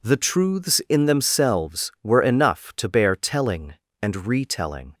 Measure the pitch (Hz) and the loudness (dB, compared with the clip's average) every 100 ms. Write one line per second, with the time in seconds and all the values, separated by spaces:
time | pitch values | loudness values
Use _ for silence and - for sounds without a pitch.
0 | 110 139 - 180 185 190 175 - - 151 | 0 0 0 0 0 -2 -2 -2 0 2
1 | 147 143 - - 135 95 80 80 - _ | 2 2 0 0 2 2 -2 -8 -10 _
2 | 104 120 131 123 143 82 - - 110 117 | 2 4 4 4 2 0 -8 -8 0 2
3 | 104 95 - 147 127 85 73 - _ _ | 2 0 -2 -2 -2 -4 -8 -18 _ _
4 | 104 95 95 127 135 - 80 71 65 - | -6 -4 -2 -2 -2 -6 -6 -6 -14 -20